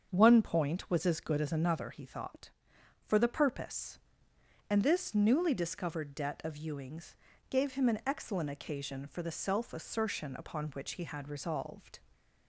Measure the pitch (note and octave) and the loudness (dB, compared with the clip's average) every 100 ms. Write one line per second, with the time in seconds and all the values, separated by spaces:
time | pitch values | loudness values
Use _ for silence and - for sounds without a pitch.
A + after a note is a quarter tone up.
0 | _ F3+ A3 A#3 - E3+ C#3+ F3 - - | _ 8 10 10 6 0 2 -2 0 2
1 | - - - D3 C#3+ D#3+ E3+ E3 A2+ - | 2 0 0 -2 0 0 0 0 -4 -10
2 | B2 B2+ A#2 - - _ _ _ - _ | -12 -10 -10 -12 -20 _ _ _ -20 _
3 | _ G#3+ A#3 - C#4+ - - - - - | _ 2 2 2 2 2 -8 -8 -10 -16
4 | _ _ _ _ _ _ _ G#3 A#3 F4+ | _ _ _ _ _ _ _ 2 4 2
5 | - G#3 G#3 C#4+ F4+ F#3+ E3 - F3 D#3+ | 2 2 4 4 4 2 -2 -2 -4 -4
6 | D3+ C#3 C#3+ C#3+ E3 D3 D#3 C#3+ C3 D#3 | -6 -4 -4 -4 -6 -6 -6 -6 -8 -12
7 | - - - - _ C4 C#4 C4+ B3 G#3+ | -14 -20 -20 -20 _ 0 0 2 2 2
8 | - - - F#3+ D3 C#3+ - C#3+ C#3 C3+ | -2 -4 -4 -4 -2 -6 -6 -6 -6 -8
9 | C#3 - E3 - - G3+ A#3 D#3+ - - | -8 -6 -6 -6 -2 -2 -2 -10 -6 -4
10 | A3 - - - - D#3 D3+ C#3 - - | -2 -4 -6 -8 -8 -6 -6 -6 -10 -8
11 | E3+ D3 C#3+ D3 E3+ D3+ - - - - | -8 -8 -8 -6 -4 -4 -6 -12 -18 -20
12 | _ _ _ _ | _ _ _ _